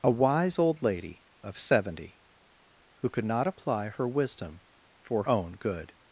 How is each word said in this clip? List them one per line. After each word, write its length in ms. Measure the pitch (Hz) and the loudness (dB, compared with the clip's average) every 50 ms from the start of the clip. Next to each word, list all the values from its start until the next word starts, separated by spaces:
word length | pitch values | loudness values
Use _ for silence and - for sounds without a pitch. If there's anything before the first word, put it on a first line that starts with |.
| - | 4
A 60 | 131 | 2
wise 480 | 117 117 131 131 143 160 175 185 175 | 4 4 4 4 4 2 2 0 2
old 240 | - 170 165 160 156 | 2 2 2 2 2
lady 440 | 143 110 95 87 87 80 85 _ _ _ _ _ - | 0 0 0 0 -6 -10 -14 _ _ _ _ _ -16
of 140 | 101 - | -12 -4
seventy, 640 | - - - 139 110 98 101 82 - - - - _ _ _ _ _ _ _ _ _ _ _ _ _ _ _ _ | -2 2 4 4 4 2 0 -10 -10 -12 -14 -18 _ _ _ _ _ _ _ _ _ _ _ _ _ _ _ _
who 140 | _ - 123 | _ -4 -2
could 160 | - - 110 | -2 -2 -2
not 240 | 110 113 117 135 190 | 0 -2 0 -2 -2
apply 400 | - - - 156 120 104 104 107 | -4 -4 -4 -2 -2 -2 -4 -6
her 180 | - - 131 | -4 -4 -4
wisdom 540 | 123 123 147 139 127 - - - 78 78 87 _ _ _ _ _ _ _ _ | -2 0 0 -2 -2 -4 -10 -12 -14 -14 -18 _ _ _ _ _ _ _ _
for 240 | _ - 120 107 101 - | _ -2 -2 0 2 2
own 240 | 123 104 90 85 | 2 2 2 -4
good. 420 | 90 - - 110 92 85 78 - - _ _ _ | -10 -6 -4 -4 -4 -4 -8 -14 -18 _ _ _